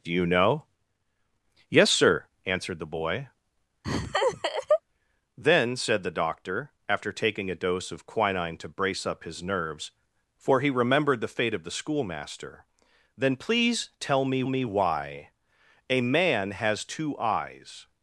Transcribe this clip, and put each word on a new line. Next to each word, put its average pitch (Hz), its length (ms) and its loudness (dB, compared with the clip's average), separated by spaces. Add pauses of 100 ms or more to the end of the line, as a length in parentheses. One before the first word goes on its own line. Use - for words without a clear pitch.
Do 85 80 -6
you 90 140 2
know?" 95 400 4 (1040)
"Yes, 160 200 8
sir," 92 360 4 (200)
answered 92 340 -4
the 82 60 -8
boy. 82 440 -4 (2000)
"Then," 127 400 2
said 107 260 0
the 90 80 -4
doctor, 90 600 -4 (180)
after 104 220 -2
taking 104 380 -2
a 87 60 -4
dose 90 360 -2
of - 160 -14
quinine 92 520 0
to 90 100 -12
brace 95 380 -2
up 85 160 -6
his 82 200 -12
nerves, 85 480 -4 (460)
for 131 240 2
he 143 80 0
remembered 131 520 2
the 107 60 -4
fate 117 260 -2
of 90 100 -6
the 85 80 -10
schoolmaster, 80 920 -6 (520)
"then 131 200 0
please 233 520 0 (100)
tell 135 260 0
me 131 220 0
me 131 180 -2
why 78 640 -2 (600)
a 131 120 2
man 123 500 2
has 107 340 -2
two 156 340 -6
eyes." 73 680 -4 (140)